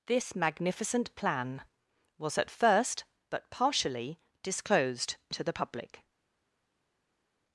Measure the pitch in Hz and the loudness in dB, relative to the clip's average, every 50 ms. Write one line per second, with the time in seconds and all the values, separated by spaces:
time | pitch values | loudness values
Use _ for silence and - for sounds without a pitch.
0 | _ - 233 254 - - - 185 165 160 151 - 170 180 175 - 220 - - 240 | _ 2 0 0 0 -2 -2 0 0 0 0 0 -2 -2 0 -2 -4 0 0 0
1 | 240 - _ - - 185 151 131 123 127 131 135 - _ _ _ _ _ _ _ | 0 -2 _ -2 -2 0 0 0 -2 -4 -6 -10 -12 _ _ _ _ _ _ _
2 | _ _ _ _ 156 151 - - - - - - 233 226 196 202 254 - - - | _ _ _ _ -6 -2 0 0 -2 -2 0 4 6 6 6 6 4 2 -4 -8
3 | - _ _ _ _ _ - - _ _ - - 247 285 - - - 151 127 120 | -10 _ _ _ _ _ -6 -6 _ _ -2 0 0 2 2 2 0 0 -2 -4
4 | 117 135 165 _ _ _ _ _ - 190 180 - - - 208 170 135 127 123 120 | -6 -6 -8 _ _ _ _ _ -6 -6 -6 -6 2 4 4 4 4 2 0 -2
5 | - - - _ _ _ - - 151 - - - - - - 120 - - - - | -4 -6 -6 _ _ _ -8 -4 -4 -4 -2 -4 -6 -6 -6 -10 -10 -10 -16 -20
6 | _ _ _ _ _ _ _ _ _ _ _ _ _ _ _ _ _ _ _ _ | _ _ _ _ _ _ _ _ _ _ _ _ _ _ _ _ _ _ _ _
7 | _ _ _ _ _ _ _ _ _ _ | _ _ _ _ _ _ _ _ _ _